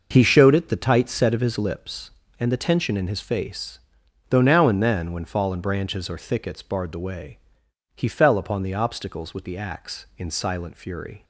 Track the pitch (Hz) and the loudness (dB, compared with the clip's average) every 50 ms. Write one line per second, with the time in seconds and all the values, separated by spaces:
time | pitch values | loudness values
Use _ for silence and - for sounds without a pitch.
0 | _ _ - 131 113 - - 147 139 135 139 135 - - 107 95 - 131 123 123 | _ _ 4 6 6 8 8 8 8 8 8 6 0 -2 -6 -4 0 2 2 2
1 | 123 - - - 123 113 117 113 123 120 110 - 104 98 69 - _ - - - | 2 0 -2 0 0 0 2 0 -2 -2 -2 -2 -4 -4 -4 -6 _ -16 -16 -14
2 | - - _ _ _ _ _ _ 120 120 127 123 - - 170 175 - - 104 101 | -16 -18 _ _ _ _ _ _ -2 -2 -2 -2 0 0 0 0 0 -2 -4 -4
3 | 92 90 104 - - - 120 101 - 92 95 - - - - _ _ _ _ _ | -2 -4 -6 -8 -4 -4 -4 -4 -4 -6 -10 -12 -14 -14 -16 _ _ _ _ _
4 | _ _ _ _ _ _ - 127 127 131 156 175 170 123 101 95 107 120 110 87 | _ _ _ _ _ _ 2 4 4 6 6 6 6 4 4 2 2 2 0 0
5 | 82 85 85 85 82 - - 107 98 95 92 90 87 98 98 98 98 92 - 95 | -2 -4 -6 -8 -8 -4 -4 -2 -2 -2 -4 -4 -4 -4 -2 -2 -4 -4 -6 -8
6 | 87 - 87 80 - - 127 113 - - - - - _ 101 95 90 85 76 85 | -8 -8 -10 -12 -6 -6 -6 -6 -6 -10 -12 -12 -8 _ -6 -4 -4 -6 -8 -8
7 | 90 95 95 87 85 69 - _ _ _ _ _ _ _ _ _ _ _ _ - | -8 -8 -8 -10 -12 -14 -18 _ _ _ _ _ _ _ _ _ _ _ _ -6
8 | - 113 - - 160 147 113 98 92 - 107 98 95 95 95 101 113 120 - - | -6 -6 2 4 4 6 6 2 0 -2 -4 -4 -2 -4 -2 -2 -2 -4 -4 -6
9 | - 95 - 87 82 - - 95 - 95 87 92 104 98 82 - _ - - - | -10 -8 -8 -10 -12 -8 -10 -10 -10 -8 -8 -8 -8 -8 -10 -12 _ -16 -16 -16
10 | - _ _ - 92 82 - - - 95 90 87 85 82 - - - - 90 80 | -16 _ _ -10 -8 -6 -6 -4 -4 -4 -4 -4 -8 -10 -12 -12 -12 -10 -10 -8
11 | 78 85 - 101 _ | -10 -12 -14 -16 _